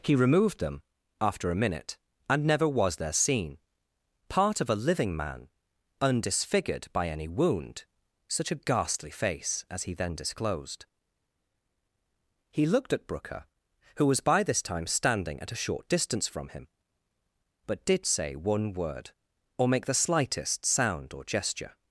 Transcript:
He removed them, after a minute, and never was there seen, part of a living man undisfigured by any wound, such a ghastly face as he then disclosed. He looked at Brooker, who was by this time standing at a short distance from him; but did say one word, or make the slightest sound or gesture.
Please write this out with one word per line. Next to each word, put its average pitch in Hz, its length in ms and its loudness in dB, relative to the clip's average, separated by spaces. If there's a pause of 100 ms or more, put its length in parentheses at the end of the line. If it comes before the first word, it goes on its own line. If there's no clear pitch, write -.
He 147 120 4
removed 147 440 4
them, 71 220 -4 (380)
after 98 320 0
a 87 80 0
minute, 98 380 -2 (320)
and 143 140 2
never 156 240 4
was 110 280 4
there 78 180 -4
seen, 90 440 0 (720)
part 208 300 2
of 143 100 -2
a 113 60 4
living 117 400 0
man 69 340 -8 (520)
undisfigured 120 920 0
by 87 160 0
any 78 200 -4
wound, 87 580 0 (420)
such - 220 -2
a 151 100 -2
ghastly 92 520 0
face - 580 -4
as 90 140 -6
he 92 100 -6
then 87 220 -2
disclosed. 78 720 -4 (1600)
He 151 160 2
looked 220 280 2
at - 120 -2
Brooker, - 400 -8 (520)
who 147 100 6
was 135 140 4
by 170 200 4
this 170 220 0
time 82 240 -4
standing 92 520 0
at - 120 -10
a 117 100 -6
short - 260 -4
distance 143 400 0
from 71 220 -8
him; 67 200 -14 (1000)
but - 180 -4
did 185 220 0
say 71 300 -2
one 104 380 0
word, 78 360 -6 (480)
or 127 100 4
make 127 180 2
the - 180 0
slightest 139 600 -2
sound 87 480 0
or 67 120 -12
gesture. - 500 -4 (160)